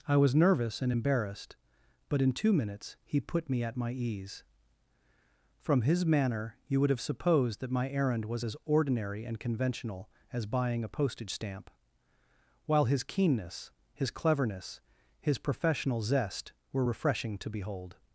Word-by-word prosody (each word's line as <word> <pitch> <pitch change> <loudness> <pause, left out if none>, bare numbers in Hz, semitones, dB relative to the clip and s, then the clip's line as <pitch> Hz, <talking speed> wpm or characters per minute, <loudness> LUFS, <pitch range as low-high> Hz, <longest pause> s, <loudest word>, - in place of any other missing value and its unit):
I 145 -1 +4
was 140 -2 +6
nervous 145 - +4
and 125 -1 +1
embarrassed, 120 -4 -1 0.5
but 140 -2 +1
in 130 -1 +5
two 215 - +3
minutes 105 - -2
he 145 - 0
put 165 +3 -3
me 125 -2 +1
at 115 +1 -4
my 120 -1 -2
ease. 110 -6 -5 1.2
From 135 -4 +3
his 170 +8 +3
manner 120 -8 +1
you 135 -1 +2
would 140 - +5
have 135 -4 +1
supposed 145 - +2
that 130 - -6
my 130 +1 0
errand 130 -5 0
was 120 +2 -3
as 110 -1 -4
ordinary 125 -9 +1
and 115 -2 -6
conventional 115 -5 -3 0.2
as 120 -3 -3
buying 120 0 0
a - - -5
postage 115 -3 -2
stamp, 100 -3 -7 1.0
while 150 -1 +5
his 130 +1 +2
keenness, 125 - 0 0.2
his 135 -3 -2
cleverness, 135 - 0 0.4
his 145 -4 0
professional 140 -4 0
zest 115 -2 -1 0.2
were 130 -2 +1
refreshing 120 -4 -1
to 110 - -7
behold. 95 -4 -7
125 Hz, 155 wpm, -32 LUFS, 110-140 Hz, 1.2 s, was